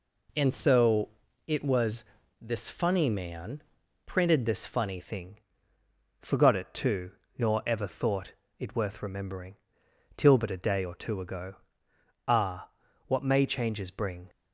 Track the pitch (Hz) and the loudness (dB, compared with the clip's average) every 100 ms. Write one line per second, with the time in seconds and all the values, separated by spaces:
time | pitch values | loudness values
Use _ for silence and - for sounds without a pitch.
0 | _ _ _ - 139 - 151 123 120 110 | _ _ _ 0 0 2 4 6 6 4
1 | - _ _ _ - 151 143 127 117 117 | 0 _ _ _ -4 -2 2 2 0 -2
2 | - _ _ _ 110 117 - - 175 190 | -10 _ _ _ -6 -4 -4 -2 0 2
3 | 143 101 87 85 90 151 _ _ _ _ | 2 0 -4 -8 -10 -10 _ _ _ _
4 | - - 175 156 117 143 - 127 104 95 | -4 0 2 2 2 -2 -2 -2 -4 -6
5 | - 101 87 101 _ _ _ _ _ _ | -8 -10 -10 -18 _ _ _ _ _ _
6 | _ _ - 131 139 101 92 - 135 98 | _ _ -4 4 4 4 -4 -4 -2 -2
7 | 90 _ _ - 117 110 120 110 101 - | -6 _ _ -4 0 0 -2 -2 -4 -2
8 | 120 98 - _ _ _ 117 120 101 - | -2 -2 -6 _ _ _ -6 -4 -4 -4
9 | 101 98 98 95 92 - _ _ _ _ | -8 -6 -8 -8 -12 -18 _ _ _ _
10 | _ - 147 131 104 92 107 98 90 87 | _ 4 6 6 4 -2 0 0 -2 -6
11 | - 98 90 92 92 - _ _ _ _ | -6 -6 -6 -8 -10 -14 _ _ _ _
12 | _ _ - 120 98 90 - _ _ _ | _ _ 0 2 2 -6 -16 _ _ _
13 | _ 135 135 139 135 - 117 107 92 - | _ -2 2 2 2 -2 -4 -4 -8 -6
14 | 101 90 92 _ _ | -6 -6 -16 _ _